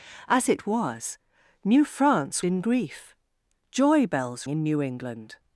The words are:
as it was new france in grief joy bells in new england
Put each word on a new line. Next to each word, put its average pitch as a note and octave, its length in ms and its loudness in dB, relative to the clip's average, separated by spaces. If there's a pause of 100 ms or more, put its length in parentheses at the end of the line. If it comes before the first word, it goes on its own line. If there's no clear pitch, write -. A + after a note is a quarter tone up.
(260)
as B3 220 2
it - 160 0
was F#3+ 520 -4 (460)
new C4 220 6
france B3 600 0
in F#3 160 0
grief A3+ 540 -4 (560)
joy C#4+ 360 4
bells B2+ 420 -6
in D#3 140 -2
new D3+ 200 0
england B2 540 -8 (200)